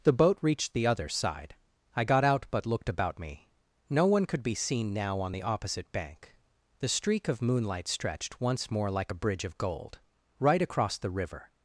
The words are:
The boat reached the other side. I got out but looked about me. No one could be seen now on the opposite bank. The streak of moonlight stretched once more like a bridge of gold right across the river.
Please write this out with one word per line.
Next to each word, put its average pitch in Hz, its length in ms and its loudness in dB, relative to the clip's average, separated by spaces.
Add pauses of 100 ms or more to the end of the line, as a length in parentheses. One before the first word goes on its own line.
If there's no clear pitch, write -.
The 147 100 6
boat 160 280 6
reached 156 320 0
the 117 140 2
other 113 220 2
side. - 440 -4 (420)
I 117 100 0
got 131 180 4
out 139 260 2
but 110 160 -2
looked 113 240 -2
about 92 300 -2
me. 76 300 -12 (400)
No 156 180 4
one 202 180 4
could 151 160 -4
be 113 140 0
seen 110 380 -2
now 98 260 -2
on 92 140 -2
the 95 100 -6
opposite 104 500 -4
bank. 78 440 -8 (420)
The 131 100 -2
streak - 380 0
of 123 160 -2
moonlight 113 460 0
stretched - 520 -6
once 127 300 -2
more 104 220 0
like 95 200 -2
a 92 40 -6
bridge 95 320 -2
of - 120 -8
gold - 420 -4 (380)
right 151 240 4
across 120 360 0
the 101 120 -6
river. 90 400 -6 (140)